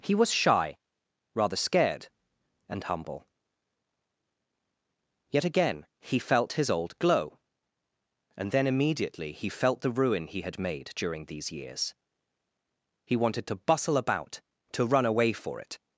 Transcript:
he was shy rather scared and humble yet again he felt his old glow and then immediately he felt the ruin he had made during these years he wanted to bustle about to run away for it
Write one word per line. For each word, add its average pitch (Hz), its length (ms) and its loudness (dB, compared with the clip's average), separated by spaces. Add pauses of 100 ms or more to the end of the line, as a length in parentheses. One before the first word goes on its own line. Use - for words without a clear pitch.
he 196 140 2
was 220 160 4
shy 85 440 2 (580)
rather 104 220 0
scared 113 520 2 (600)
and 98 160 -8
humble 76 420 -6 (2000)
yet 143 160 2
again 147 400 0 (140)
he - 200 -2
felt 123 340 2
his 147 160 0
old 85 300 -2
glow 135 380 2 (960)
and 101 160 -4
then 135 160 2
immediately 131 640 -2
he 98 180 -6
felt 127 320 0
the 135 100 0
ruin 117 360 0
he 95 140 -8
had 87 160 -8
made 85 380 -6
during 80 300 -4
these 76 260 -10
years 65 440 -8 (1080)
he 123 120 0
wanted 113 300 0
to 107 80 -4
bustle 156 420 2
about 98 440 -2 (320)
to 123 120 0
run 127 200 4
away 113 280 4
for 65 260 -8
it - 200 -14 (180)